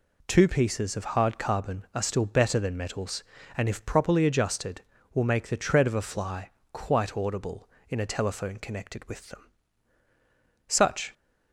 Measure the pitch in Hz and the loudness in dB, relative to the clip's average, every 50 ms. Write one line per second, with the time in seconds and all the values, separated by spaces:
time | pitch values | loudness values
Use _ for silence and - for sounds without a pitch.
0 | _ _ _ _ _ - - 175 190 180 - 147 123 107 - - 107 98 - 107 | _ _ _ _ _ 4 6 6 6 6 6 2 0 0 0 -4 -4 -4 -4 -6
1 | - - - 120 113 113 113 - - - 107 98 101 101 92 95 - _ - 127 | -6 -2 2 2 2 2 0 -2 -2 -2 -2 -2 -2 -6 -8 -8 -10 _ -6 -4
2 | 104 - - 127 113 104 - 131 117 - - 117 101 92 90 90 90 90 - 98 | -4 0 0 0 0 2 4 2 4 4 2 0 0 0 -2 -4 -6 -6 -6 -8
3 | 95 92 - - - _ - - - - - - 117 113 104 - - - - 156 | -6 -6 -8 -10 -10 _ -20 -20 -20 -8 -2 -2 0 0 0 -4 -6 0 2 2
4 | 151 - 170 165 160 151 131 135 107 101 - - - 98 90 - - _ _ _ | 4 4 2 4 4 4 4 2 0 0 -2 -6 -6 -8 -10 -10 -16 _ _ _
5 | _ _ - 131 120 117 117 117 - - 123 - - - - 147 139 123 113 110 | _ _ -2 0 2 2 2 0 0 -2 -6 -4 -2 4 4 6 6 4 2 -2
6 | 104 - - - 95 95 95 92 98 - _ _ _ _ - - - - 151 117 | -4 -4 -6 -4 -4 -4 -6 -8 -10 -12 _ _ _ _ -14 -14 -2 0 2 2
7 | 104 - - 107 98 101 98 98 - 90 87 98 - _ _ - _ _ 135 113 | 2 0 -4 -4 -2 -2 -4 -4 -6 -8 -10 -10 -14 _ _ -20 _ _ -4 -4
8 | 107 101 - - 110 101 - - 107 95 98 104 - - 107 98 101 - - - | -4 -2 -2 0 0 -2 -2 -4 -6 -8 -8 -10 -10 -8 -8 -8 -8 -10 -14 -16
9 | - - 101 - - - - - - _ _ _ _ _ _ _ _ _ _ _ | -10 -10 -12 -12 -10 -16 -18 -18 -18 _ _ _ _ _ _ _ _ _ _ _
10 | _ _ _ _ _ _ _ _ _ _ _ _ _ _ - - 208 - - - | _ _ _ _ _ _ _ _ _ _ _ _ _ _ 4 4 4 4 4 -6
11 | - - - _ _ _ _ _ _ _ | -8 -10 -12 _ _ _ _ _ _ _